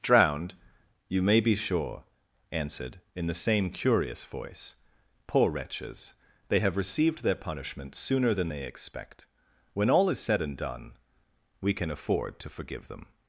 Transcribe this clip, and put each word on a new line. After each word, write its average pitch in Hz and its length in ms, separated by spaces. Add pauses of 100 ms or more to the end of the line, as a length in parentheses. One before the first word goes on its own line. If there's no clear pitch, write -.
"Drowned, 87 540 (520)
you 92 140
may 104 180
be 110 160
sure," 76 480 (480)
answered, 73 480 (160)
in 85 120
the 85 80
same 104 340
curious 87 560
voice. - 500 (520)
"Poor 120 240
wretches! - 640 (320)
they - 120
have 101 160
received 156 480
their 98 120
punishment 69 600
sooner 127 380
than 87 160
they 73 160
expect. - 600 (480)
When 104 160
all 185 200
is 143 100
said 104 220
and 73 160
done, 60 360 (680)
we 98 120
can 82 180
afford 71 480
to - 100
forgive 67 380
them." 50 200 (220)